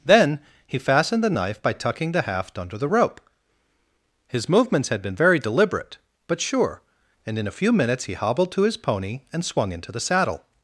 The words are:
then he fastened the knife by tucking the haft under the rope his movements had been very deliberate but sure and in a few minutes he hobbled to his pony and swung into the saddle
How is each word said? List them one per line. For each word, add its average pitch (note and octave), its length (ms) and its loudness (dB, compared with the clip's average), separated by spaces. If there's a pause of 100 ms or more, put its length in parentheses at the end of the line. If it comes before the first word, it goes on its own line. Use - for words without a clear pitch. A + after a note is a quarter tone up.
then D3+ 340 6 (260)
he C3+ 140 -6
fastened D#3+ 440 2
the A3+ 60 0
knife G#2+ 320 -2
by A#2 120 0
tucking D#3+ 380 -4
the E3+ 120 -2
haft F#2+ 340 -6
under F#2 200 -10
the C3 100 -4
rope G3 340 0 (1080)
his A#2 200 -4
movements F#3 420 2
had G#2 120 -2
been G2 140 -6
very E3+ 240 4
deliberate B2 580 0 (300)
but E3 120 -4
sure D#3+ 420 -2 (440)
and A2 120 -4
in G#2+ 100 -2
a G2 40 -4
few G#3 200 0
minutes C3 340 2
he G2 80 -6
hobbled B2 380 0
to G3 100 0
his G#3+ 160 0
pony G#2 440 -4 (100)
and E3 120 -4
swung G#2 280 -2
into F2 200 -10
the A2+ 80 -8
saddle E3+ 440 -2 (200)